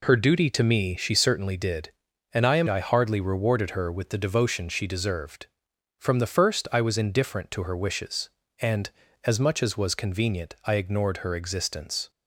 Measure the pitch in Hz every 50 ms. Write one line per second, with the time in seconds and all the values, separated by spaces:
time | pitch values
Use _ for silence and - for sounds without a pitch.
0 | - - 131 113 101 135 175 175 170 139 - - 120 113 117 107 95 92 90 -
1 | - - 110 - - 131 120 80 98 98 95 90 101 95 85 78 78 - _ _
2 | _ _ _ _ _ _ - 117 117 123 143 165 170 123 98 98 - - - 120
3 | 123 110 107 101 92 95 95 92 98 117 123 117 104 87 - 101 87 85 87 95
4 | 92 _ - 101 104 98 95 117 120 120 - - 87 85 - - 104 92 92 90
5 | 90 101 92 82 73 - - - - _ _ _ _ _ _ _ _ _ _ _
6 | - - 127 123 117 - - - 180 214 214 - - - - 120 117 113 104 113
7 | 107 104 95 131 131 - - 104 87 _ - 104 90 90 90 87 98 95 - -
8 | - - - - - - _ _ _ _ _ _ - 113 110 104 101 - _ _
9 | _ _ _ _ - - 113 104 135 151 156 - 127 107 - 107 101 90 - -
10 | - 98 90 101 113 117 101 90 82 - - _ _ - 107 104 95 92 101 104
11 | 101 101 92 - - 92 87 85 85 90 95 90 - - - 80 73 - - -
12 | - - _ _ _